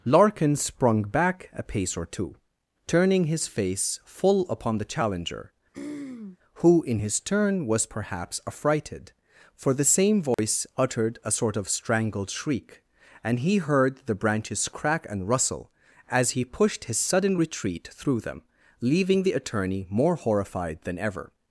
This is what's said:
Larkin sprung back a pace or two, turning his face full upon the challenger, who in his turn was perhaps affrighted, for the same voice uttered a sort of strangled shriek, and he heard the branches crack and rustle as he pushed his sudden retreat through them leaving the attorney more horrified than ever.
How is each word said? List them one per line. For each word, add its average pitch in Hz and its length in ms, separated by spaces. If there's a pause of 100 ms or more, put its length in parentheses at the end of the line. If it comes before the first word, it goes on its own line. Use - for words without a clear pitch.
Larkin 156 520
sprung 113 480
back 170 520
a - 60
pace - 340
or 85 120
two, - 260 (540)
turning 185 380
his 156 220
face 98 560
full - 460
upon 113 300
the 104 100
challenger, 92 640 (1040)
who 170 280
in 113 160
his 104 200
turn 196 480
was 110 200
perhaps 95 600
affrighted, - 680 (440)
for - 180
the 135 120
same 202 360
voice 117 460 (100)
uttered 117 460
a 110 80
sort 110 260
of 98 120
strangled 107 600
shriek, - 540 (400)
and 120 160
he 180 180
heard 139 480
the 110 80
branches 107 560
crack 156 400
and 95 180
rustle 110 440 (360)
as 123 240
he 127 140
pushed - 400
his 117 140
sudden 190 400
retreat 107 560
through 123 280
them 71 220 (360)
leaving 185 440
the 185 100
attorney 95 560
more 143 280
horrified 95 680
than 90 160
ever. 98 340 (180)